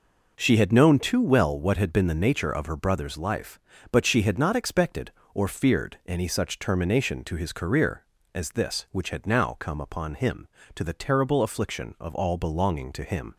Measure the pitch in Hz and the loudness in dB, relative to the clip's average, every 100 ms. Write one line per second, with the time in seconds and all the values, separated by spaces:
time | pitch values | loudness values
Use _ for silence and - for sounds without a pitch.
0 | _ _ _ - - 113 95 113 160 139 | _ _ _ -4 4 4 6 8 8 6
1 | - 247 208 127 78 71 85 95 98 101 | 4 0 4 4 4 2 0 0 2 2
2 | 90 78 104 143 78 71 73 78 95 92 | 2 2 0 0 -2 -4 -6 -4 -2 -2
3 | 71 73 90 98 - - _ - - - | -4 -6 -4 -6 -8 -20 _ -20 0 2
4 | - 123 101 92 160 240 - - 175 - | 4 2 2 2 0 0 0 0 0 -4
5 | - _ _ 98 98 - 135 90 52 - | -12 _ _ -4 -4 2 2 2 -2 -14
6 | - 87 90 - 90 - - 92 87 123 | -8 -4 -2 -2 -4 -4 -2 0 2 0
7 | - 65 - 82 85 - 87 139 110 - | 0 -6 -6 -6 -6 -6 0 2 0 -2
8 | _ _ _ - 82 - 101 - - 95 | _ _ _ -8 -6 -4 -4 -6 -6 -6
9 | 87 78 95 120 71 - - 76 71 87 | -6 -8 -2 0 0 -6 -8 -8 -8 -8
10 | 78 76 123 69 - _ - - 87 - | -8 -2 -4 -4 -14 _ -20 -8 -8 -6
11 | - 135 131 143 110 - 107 - 58 - | -2 0 0 0 0 -2 -6 -6 -10 -10
12 | 82 - 90 87 85 78 95 76 65 - | -10 -4 -2 -2 -2 0 0 -2 -6 -10
13 | 71 85 55 | -6 -6 -6